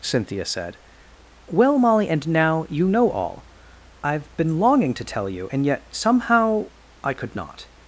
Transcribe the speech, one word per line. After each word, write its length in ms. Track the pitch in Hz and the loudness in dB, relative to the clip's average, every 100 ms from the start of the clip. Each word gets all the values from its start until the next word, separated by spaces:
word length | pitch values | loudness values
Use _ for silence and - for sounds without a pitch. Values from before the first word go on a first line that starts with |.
Cynthia 440 | - 127 107 101 | -2 -2 -2 -6
said, 320 | 85 - 87 - - - - - - - - | -6 -6 -8 -12 -20 -20 -20 -20 -20 -20 -4
"Well, 300 | 175 262 285 | 2 4 4
Molly, 300 | 240 220 208 | 4 4 2
and 180 | 160 156 | 0 0
now 380 | 160 160 160 160 | 2 2 0 -2
you 180 | 147 185 | 0 2
know 220 | 214 233 | 2 2
all! 380 | 101 87 - - - - - - - | 0 -4 -8 -18 -20 -20 -20 -20 -8
I've 320 | 147 151 143 | -4 -4 -6
been 240 | - 160 160 | -4 -2 2
longing 340 | 233 277 151 | 4 4 2
to 80 | 117 | -2
tell 260 | 113 - 98 | -6 -6 -6
you 200 | 92 95 | -6 -6
and 160 | 135 143 | -2 0
yet 200 | 139 - | -2 -6
somehow 800 | - 220 247 233 233 226 214 - - - - | -4 2 2 4 2 2 0 -4 -14 -20 -8
I 80 | 139 | -6
could 220 | 131 113 | -6 -8
not." 340 | 107 78 - - - | -8 -12 -16 -20 -20